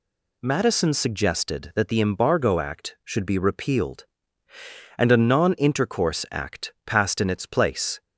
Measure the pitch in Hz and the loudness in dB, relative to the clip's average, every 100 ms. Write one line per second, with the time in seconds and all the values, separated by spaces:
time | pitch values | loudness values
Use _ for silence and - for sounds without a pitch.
0 | _ _ _ _ 123 147 233 - 170 143 | _ _ _ _ -4 0 2 2 0 0
1 | 127 104 98 85 - 73 76 - 104 110 | -2 0 0 0 -4 -6 -4 -4 0 2
2 | 104 98 127 170 123 85 73 76 - - | 0 2 2 2 2 0 -2 -8 -14 -14
3 | - 117 92 95 95 - - 131 73 65 | -6 -6 -2 0 0 -2 -2 -2 -2 -6
4 | - _ _ _ _ - - - - - | -20 _ _ _ _ -20 -20 -20 -18 -2
5 | 120 120 117 135 180 175 143 139 123 - | 4 4 6 4 2 2 2 2 -4 0
6 | 85 - - 80 69 - - _ - 110 | -2 -2 -8 -8 -8 -12 -16 _ -2 0
7 | 98 - 98 92 - - 92 - - - | 0 -2 -2 -2 -4 0 0 -2 -8 -10
8 | _ | _